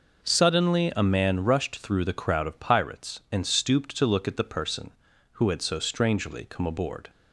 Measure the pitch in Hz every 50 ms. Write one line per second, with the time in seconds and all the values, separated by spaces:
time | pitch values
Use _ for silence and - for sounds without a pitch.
0 | _ _ _ _ _ - - - 170 170 165 175 175 175 175 175 170 170 - -
1 | 101 95 95 95 95 95 95 92 92 110 131 139 - - - - - - 101 92
2 | 90 90 90 - - - 85 78 78 78 - _ - - 120 110 85 57 58 -
3 | - - - - _ _ - 98 90 - - - - - 131 147 143 - - -
4 | 143 117 101 95 - 104 - - - - - 82 78 - - - - - - _
5 | _ _ _ _ _ _ _ - 120 101 85 - - - - 78 - - - -
6 | 117 113 110 95 - 78 71 60 - _ - - 90 82 80 90 90 76 - -
7 | - - _ _ _ _